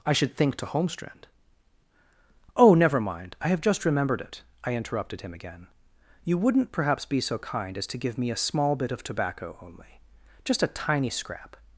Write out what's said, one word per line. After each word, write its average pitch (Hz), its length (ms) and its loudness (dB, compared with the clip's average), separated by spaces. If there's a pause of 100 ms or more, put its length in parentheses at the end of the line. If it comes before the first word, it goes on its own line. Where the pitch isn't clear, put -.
I 151 80 4
should 135 220 0
think 143 220 2
to - 80 -8
Holmestrand..." - 600 -6 (1300)
"Oh, 233 180 10
never 160 260 6
mind; 90 420 -6
I 151 80 -2
have 175 120 0
just - 240 0
remembered 139 360 2
it," - 220 -14 (200)
I 123 120 -4
interrupted 110 460 -6
him 90 120 -10
again. 87 360 -14 (560)
"You 175 140 0
wouldn't 240 340 2
perhaps 143 340 0
be 135 160 0
so - 180 -4
kind 95 380 -6
as 101 100 -6
to - 100 -10
give 120 200 -4
me 123 140 -2
a 113 60 -4
small 143 380 0
bit 131 160 -4
of 127 120 -6
tobacco 92 580 -6
only 87 380 -20 (460)
just - 180 0
a 160 40 2
tiny 139 420 -2
scrap?" - 480 -12 (220)